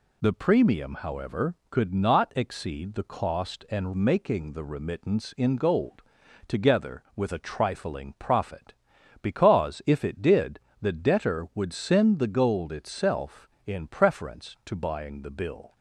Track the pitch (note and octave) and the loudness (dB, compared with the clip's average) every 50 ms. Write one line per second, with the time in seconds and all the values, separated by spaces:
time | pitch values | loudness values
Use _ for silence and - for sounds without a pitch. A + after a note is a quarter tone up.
0 | _ _ _ _ - G#2+ F#2+ _ - - G#3 B3 B3 F3 G#2+ D2+ C#2 C2+ C2+ - | _ _ _ _ 0 0 0 _ 2 4 6 6 6 6 4 0 -2 -8 -10 -8
1 | - D#2+ C#2+ C#2 C2+ B1+ B1 E2 A#2+ E3+ F3 _ _ _ - C3 A2 F2 F#2 G2 | -8 -8 -8 -6 -8 -8 -4 -2 -2 -2 -4 _ _ _ 0 0 0 0 0 0
2 | G2 A2 C3+ F3+ - _ - B2+ A#2+ _ - - - F#2+ D2+ D2 E2+ G2+ G#2+ G2+ | 4 4 4 4 2 _ -2 -4 -4 _ -8 -10 -8 -8 -6 -6 -8 -8 -6 -8
3 | F#2+ - - - - F2 D#2+ F2 F#2 - - - - _ G#2+ G2+ F#2 F#2 F#2 F#2+ | -8 -8 -8 -4 -4 -2 -2 -2 -4 -6 -10 -16 -10 _ -4 -4 -4 -2 -2 0
4 | G2 A#2+ E3+ G3 _ - B2 F2+ D#2 D#2 C#2+ D#2+ D2+ C#2+ D2 C#2+ D2+ E2 E2+ - | 2 2 2 0 _ -4 -4 -4 -4 -8 -10 -10 -8 -8 -8 -8 -6 -6 -8 -6
5 | - F#2 G2+ A2 - - - - B2 B2+ C3+ B2 D#3 E3 F3+ A2+ C#2 - _ - | -4 -2 -2 -2 -4 -6 -6 -2 0 0 0 2 0 0 0 0 -2 -6 _ -20
6 | _ _ _ _ _ - - - - - - G#2+ G2 C3+ B2+ G#2 - C2+ B1+ - | _ _ _ _ _ -20 -20 -20 -8 -4 -4 2 4 4 4 4 0 -6 -14 -14
7 | _ _ _ G#2 G2+ G2 F2 D#2+ - - - - A2+ G2 F2+ - - E2+ D2 C2+ | _ _ _ -6 -4 -4 -4 -8 -8 -12 -2 0 0 0 0 -6 -8 -8 -8 -8
8 | C#2 C#2 - _ - - B2+ A2 F2 - D#2 - _ - _ _ _ _ _ _ | -10 -12 -14 _ -2 0 0 0 0 -2 -12 -20 _ -20 _ _ _ _ _ _
9 | _ _ _ - - G#2 - - F3 G#3 F#3+ G#2 D#2 D2 D2 - - - D3+ - | _ _ _ -6 -6 -6 0 4 6 6 6 6 4 0 -6 -4 2 2 2 2
10 | - F#2 C#2 - G2+ D3+ G3+ D#3 - C2+ D2+ - _ _ _ _ - G#2 F2 D#2+ | 0 -6 -6 0 4 4 4 4 2 -2 -10 -16 _ _ _ _ -4 -4 -4 0
11 | E2+ C3 F3 G#3+ - A2 E2+ D#2+ E2+ - _ G#2+ G2 F2 - - - - F3+ G3 | 2 2 2 2 2 0 -2 -2 -6 -6 _ -4 -4 -4 -6 -10 0 4 4 6
12 | A3 A3 G#3 D#3 B2+ G#2+ F#2+ B2+ B2+ A#2+ A2 F#2+ - D3 - - - - - - | 6 6 4 4 0 0 2 2 4 4 2 0 -2 -4 -8 -10 -10 -12 -8 -2
13 | - G3 B2 C2 C#2+ - - - - _ _ _ _ - G2 F2+ D#2+ - - - | 0 0 0 0 -6 -8 -12 -20 -20 _ _ _ _ -8 -8 -6 -8 -10 2 4
14 | G3 F#3+ - - - C2+ A#1 - - - - _ _ - G#2+ E2+ E2+ E2 D2+ D2+ | 4 4 4 0 -12 -12 -12 -14 -18 -18 -20 _ _ -8 -6 -4 -4 -4 -4 -4
15 | D2+ D2 C#2+ C#2+ C2+ C#2+ C#2+ D2+ F#2 D#2+ C2 A1+ - - _ _ | -8 -10 -10 -12 -12 -12 -8 -6 -6 -6 -6 -10 -16 -20 _ _